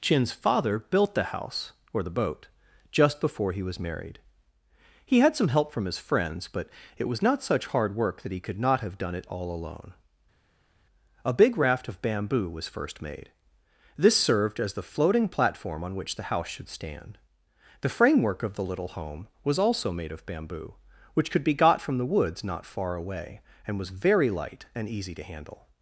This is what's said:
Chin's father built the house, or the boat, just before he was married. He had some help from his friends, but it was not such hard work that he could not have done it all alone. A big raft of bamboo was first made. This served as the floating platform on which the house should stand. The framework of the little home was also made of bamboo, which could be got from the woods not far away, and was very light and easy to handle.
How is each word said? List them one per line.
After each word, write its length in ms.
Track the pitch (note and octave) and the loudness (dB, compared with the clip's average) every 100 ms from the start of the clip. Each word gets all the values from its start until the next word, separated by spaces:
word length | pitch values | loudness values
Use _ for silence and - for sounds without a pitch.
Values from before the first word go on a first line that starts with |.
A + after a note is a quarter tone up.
Chin's 300 | - D3+ A#2 | 4 4 2
father 480 | - - A#3+ B2+ G#2+ | 0 2 2 2 -2
built 340 | - F#3+ G3+ | 0 2 2
the 120 | - | 0
house, 480 | F#2 - - - - _ _ | -4 -6 -8 -10 -12 _ _
or 80 | A2 | -4
the 80 | F2 | -2
boat, 380 | E2+ F#2+ D2 - _ _ _ _ | -2 -2 -4 -14 _ _ _ _
just 300 | - D3 - | 4 4 4
before 300 | C#3 - G2 | -4 0 -2
he 100 | F#2+ | 0
was 180 | F#2 F2 | -4 -4
married. 400 | E2+ E2 F2 - _ _ _ _ _ _ - _ | -6 -6 -10 -14 _ _ _ _ _ _ -20 _
He 140 | _ B3 | _ 6
had 160 | D4 | 6
some 140 | - F#3 | 4 4
help 220 | D3+ D3+ | 4 2
from 140 | - | -2
his 140 | F#2+ - | -2 -4
friends, 500 | - C3 E2 E2 - | 0 0 0 -4 -6
but 180 | F#2+ E2+ - - - | -6 -8 -14 -20 -4
it 60 | |
was 180 | - A2+ | -2 2
not 220 | G#3+ C#4 | 2 2
such 240 | - C#3 - | 0 -2 0
hard 280 | C3 G#2+ | 0 0
work 260 | G#2 G#2+ - | 0 -2 -2
that 100 | G2+ | -8
he 80 | F#2 | -6
could 200 | - F#2+ | -6 -2
not 200 | B2+ C3 | 0 0
have 180 | G#2 F#2+ | -2 -6
done 160 | F2+ | -6
it 140 | F2+ - | -6 -6
all 260 | F#2 F2+ | -8 -6
alone. 400 | E2+ D#2+ D#2 - - _ _ _ _ _ _ _ _ _ _ _ _ | -6 -8 -10 -16 -20 _ _ _ _ _ _ _ _ _ _ _ _
A 100 | B2 | -4
big 220 | B2 A#3+ A3+ | 6 6 6
raft 320 | C3+ B2+ - | 2 2 -2
of 140 | G2+ | -4
bamboo 480 | A#2 G#2+ G#2 B2+ F2+ | -2 -2 0 0 0
was 180 | D#2+ - | -6 -8
first 320 | - D2 - | -8 -8 -8
made. 300 | D2+ C#2+ - _ _ _ _ _ _ - | -10 -10 -14 _ _ _ _ _ _ 4
This 200 | F#3 - | 4 4
served 440 | - A2 G#2 - | 2 4 2 -2
as 140 | G#2 | -4
the 80 | - | -6
floating 460 | - - D#3+ A#3 A3 | -8 0 2 4 0
platform 540 | - A#2 - G2 D#2 | 2 2 2 -8 -6
on 140 | F2+ F#2+ | -6 -6
which 200 | - - | -6 -8
the 80 | |
house 240 | - F2 E2+ | -4 -4 -4
should 200 | - - | -10 -14
stand. 500 | - D#2+ D2 - - _ _ _ _ _ - | -12 -10 -12 -16 -20 _ _ _ _ _ -6
The 100 | C3+ | -4
framework 520 | - A#3+ D4+ A2+ F#2+ | 4 6 6 4 0
of 140 | G#2+ G2+ | -4 -4
the 80 | |
little 240 | F#2 F2+ F2 | -4 -4 -6
home 400 | - D#2 D2+ G2+ _ | -8 -8 -10 -14 _
was 140 | C#3+ D3+ | -2 2
also 340 | G#3+ A#3 G#2+ | 2 2 -2
made 200 | E2+ D#2+ | -2 -6
of 140 | D#2+ - | -8 -8
bamboo, 480 | E2 D#2 E2 - - - - - | -8 -8 -10 -10 -16 -20 -20 -2
which 160 | - D3+ | -2 0
could 140 | E3 | 0
be 100 | C#3+ | 0
got 260 | C#3+ E3 - | 6 6 4
from 200 | - C3 | 0 -2
the 80 | B2+ | 0
woods 380 | G3 F#2 E2 | 2 0 -2
not 220 | G2+ E2+ - | -6 -6 -8
far 300 | - F#2 F2 | -6 -4 -4
away, 460 | F2+ F#2 - G2+ _ - - | -6 -8 -8 -14 _ -14 -8
and 100 | G2+ | -6
was 120 | F#2 | -6
very 420 | F#2+ F3+ G#3 C3 | 0 2 4 2
light 340 | F2+ C#2+ - - | 0 -6 -10 -14
and 160 | A#2+ G#2+ | -8 -6
easy 240 | A2 F#2 | -6 -8
to 100 | E2 | -10
handle. 440 | D#2 D#2 D2 - _ _ | -12 -12 -14 -18 _ _